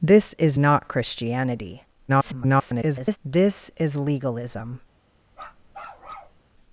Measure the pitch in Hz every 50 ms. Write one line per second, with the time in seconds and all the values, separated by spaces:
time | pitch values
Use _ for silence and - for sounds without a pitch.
0 | 165 156 202 214 - - - - 165 156 135 139 143 147 147 - - - - 131
1 | 113 - - - 120 117 120 127 131 127 120 110 107 87 - - _ _ _ _
2 | _ - 139 139 - - 135 127 123 131 135 135 - - 123 120 117 156 143 131
3 | 131 - 208 - - 143 131 175 190 202 196 - - - _ - 160 151 139 143
4 | 139 147 147 135 135 131 117 117 120 120 - 101 113 117 123 120 - _ _ _
5 | _ _ _ _ _ _ _ - - - _ _ _ _ _ - - - - -
6 | - - - - - - _ _ _ _ _ _ _ _